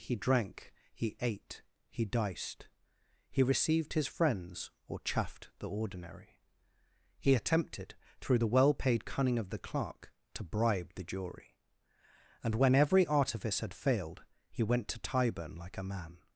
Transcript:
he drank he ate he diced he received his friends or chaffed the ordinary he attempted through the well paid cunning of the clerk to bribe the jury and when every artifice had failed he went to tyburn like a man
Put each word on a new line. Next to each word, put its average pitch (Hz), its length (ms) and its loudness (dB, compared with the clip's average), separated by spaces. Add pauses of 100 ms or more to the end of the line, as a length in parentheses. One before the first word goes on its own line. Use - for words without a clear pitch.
he - 140 -2
drank 117 580 -2 (180)
he - 280 -4
ate - 420 -4 (260)
he - 180 -2
diced 101 640 -4 (600)
he 135 140 2
received 156 500 2
his 151 140 0
friends 92 640 -2 (160)
or 98 120 -6
chaffed - 600 -4
the 101 100 -6
ordinary 92 680 -6 (800)
he 135 160 6
attempted - 580 -2 (260)
through 123 200 2
the 113 80 0
well 131 260 6
paid 120 320 0
cunning 127 320 0
of 104 120 -4
the 107 100 -6
clerk - 520 -6 (220)
to - 100 -6
bribe 101 520 0
the 92 80 -8
jury - 560 -8 (840)
and 110 120 0
when 127 180 6
every 151 320 6
artifice 135 540 0
had 104 160 -4
failed 90 480 -2 (260)
he - 140 -2
went 117 240 0
to - 120 -2
tyburn 95 560 -2
like 87 220 -10
a 98 60 -6
man 87 340 -8 (180)